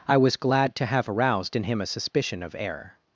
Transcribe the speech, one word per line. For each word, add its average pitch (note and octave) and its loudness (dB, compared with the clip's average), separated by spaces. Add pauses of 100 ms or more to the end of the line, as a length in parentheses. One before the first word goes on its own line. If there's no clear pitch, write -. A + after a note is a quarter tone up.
I C#3 6
was C3 6
glad C3+ 0
to C#3 -2
have B2 0
aroused G#2+ 0
in A2+ 0
him G#2+ -2
a F#2+ -2
suspicion - -4
of E2+ -12
error. E2 -8 (180)